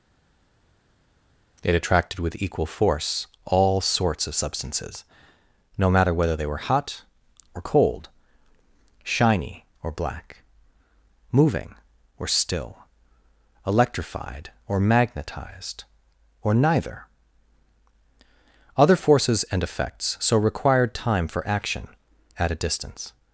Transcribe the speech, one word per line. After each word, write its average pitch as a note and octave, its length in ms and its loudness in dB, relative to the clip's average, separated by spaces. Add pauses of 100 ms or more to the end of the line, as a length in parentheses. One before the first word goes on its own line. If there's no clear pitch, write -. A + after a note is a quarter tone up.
(1600)
It F2 120 2
attracted E2+ 440 2
with E2+ 220 -4
equal E2+ 260 -4
force - 600 0 (180)
all F#2+ 360 4
sorts - 460 -2
of D2 80 -10
substances, - 680 -8 (720)
no F#2+ 140 2
matter F#2 220 4
whether E2 220 2
they D#2 100 -4
were D2 240 -6
hot - 340 -2 (520)
or F2+ 60 -10
cold, F2+ 480 2 (920)
shiny - 640 0 (180)
or E2 80 -6
black, - 520 -8 (920)
moving A#2+ 420 2 (440)
or - 80 -6
still, - 520 -4 (880)
electrified - 840 -2 (160)
or G2 140 0
magnetized - 1040 -2 (580)
or G#2+ 120 2
neither. B2 520 2 (1700)
Other D#3+ 200 8
forces B2+ 540 2
and F#2+ 120 0
effects - 560 -6
so - 180 0
required B2 580 2
time F#2 340 0
for - 180 -6
action - 400 -4 (520)
at E2+ 120 0
a D#2+ 60 -2
distance. - 580 -8 (180)